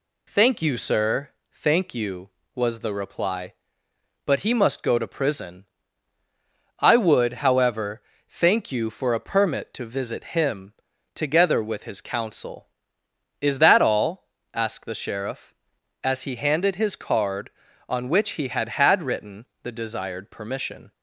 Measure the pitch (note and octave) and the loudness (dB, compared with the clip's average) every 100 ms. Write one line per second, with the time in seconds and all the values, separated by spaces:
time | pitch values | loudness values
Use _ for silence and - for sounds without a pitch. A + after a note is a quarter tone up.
0 | _ _ _ - A#3+ - D#3+ A#2+ - A2+ | _ _ _ 2 2 2 -2 -2 0 2
1 | G#2+ B2 C#3+ _ _ _ D3 E3 F#3 B2 | 2 -2 -6 _ _ _ 0 2 0 -4
2 | G#2 F2+ F#2+ _ _ - A#2+ A2+ A2 G2+ | -4 -4 -12 _ _ -2 -2 -2 -6 -6
3 | G2 - G2 F#2 F#2 _ _ _ _ _ | -8 -4 -4 -4 -8 _ _ _ _ _
4 | _ _ - C#3 G#3+ A#3+ E3+ - C#3 A#2+ | _ _ -2 0 2 2 2 2 0 0
5 | A2+ - C#3 D3 F#2 F#2 G2 _ _ _ | -2 -2 -2 -2 -8 -14 -20 _ _ _
6 | _ _ _ _ _ _ _ _ D3+ A#3+ | _ _ _ _ _ _ _ _ 4 4
7 | F#3 C3+ A#2+ A#2+ C#3 B2+ B2 A2 G#2 A2 | 6 4 2 0 2 4 2 0 -6 -8
8 | _ _ _ - E3+ A3 - B2+ A2 - | _ _ _ 0 2 2 -2 -4 -4 -2
9 | B2+ A2+ - G3 G3 A#2 - - A#2 B2+ | -2 -2 0 2 2 0 -6 -10 -6 -6
10 | A#2+ A2 - E3 D3+ G2 G2 _ _ _ | -4 -6 -4 0 0 -2 -10 _ _ _
11 | _ - D3 D#3 F3 C3 G#2+ G#2+ - G2+ | _ -8 0 2 4 2 0 -6 -6 -12
12 | - A#2+ A2 - F2 - _ _ _ _ | -6 -4 -4 -8 -10 -12 _ _ _ _
13 | _ _ _ _ D3 C3+ D#3+ A3+ C3 G#2+ | _ _ _ _ -2 4 6 6 6 4
14 | C3 F#3 _ _ _ A#2 A2+ - - A2 | 0 -4 _ _ _ -4 -4 -4 -8 -8
15 | - G2 G2+ C3 - _ _ _ _ _ | -4 -4 -6 -8 -16 _ _ _ _ _
16 | C3 C3 C#3 A#2+ C#3+ D#3+ G3 F#3 G#3+ - | -2 -2 -4 -4 -2 0 0 0 -2 -2
17 | - A#2 G2+ G2 A2 _ _ _ - B2+ | 0 2 2 -2 -8 _ _ _ -6 -4
18 | B2 F3 G#3+ - C3+ C3 A2+ - C#3+ F#3+ | 0 0 0 -6 -4 -2 -4 2 4 4
19 | C#3+ A#2 G#2 G2+ A#2+ _ B2 A2+ A2+ A2 | 0 -4 -6 -16 -18 _ -10 -6 -6 -4
20 | F#2+ F#2 G2 - A2 C3 - - F#2+ _ | -4 -6 -10 -12 -8 -6 -6 -10 -18 _